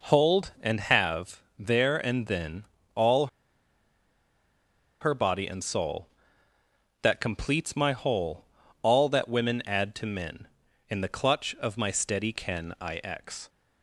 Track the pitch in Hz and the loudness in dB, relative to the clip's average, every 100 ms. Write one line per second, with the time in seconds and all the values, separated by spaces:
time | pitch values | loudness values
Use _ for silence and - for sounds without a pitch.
0 | - 147 156 190 185 - - 110 - 120 | 4 4 6 2 -2 -6 -4 -2 4 4
1 | 90 80 92 - _ - 104 117 131 151 | 4 -2 -6 -16 _ -10 0 2 2 0
2 | 123 123 110 92 80 87 107 _ _ - | -2 -2 -2 -4 -4 -10 -14 _ _ 0
3 | 113 131 139 _ _ _ _ _ _ _ | 4 4 0 _ _ _ _ _ _ _
4 | _ _ _ _ _ _ _ _ _ _ | _ _ _ _ _ _ _ _ _ _
5 | 156 135 101 92 98 95 - 107 80 82 | -2 2 2 0 -2 -6 -4 -2 -2 -4
6 | - _ _ _ _ _ _ _ _ _ | -10 _ _ _ _ _ _ _ _ _
7 | 113 101 123 104 - 151 - - 147 127 | 2 2 -4 -4 -2 -2 -2 -2 0 0
8 | 139 107 85 - _ _ _ _ 110 127 | -2 0 -2 -6 _ _ _ _ 4 6
9 | 147 135 120 120 120 120 110 101 101 - | 6 2 2 0 0 -2 -2 -2 -2 -4
10 | 110 98 82 - - _ _ _ _ 104 | -6 -6 -6 -10 -18 _ _ _ _ -4
11 | 95 - 135 147 - - 120 107 104 - | -2 0 2 2 -2 -6 0 2 2 0
12 | - 101 110 - - 87 82 - 87 82 | -2 -2 -2 -4 -4 -4 -6 -8 -6 -6
13 | - 85 - - - _ _ _ | -8 -10 -10 -16 -16 _ _ _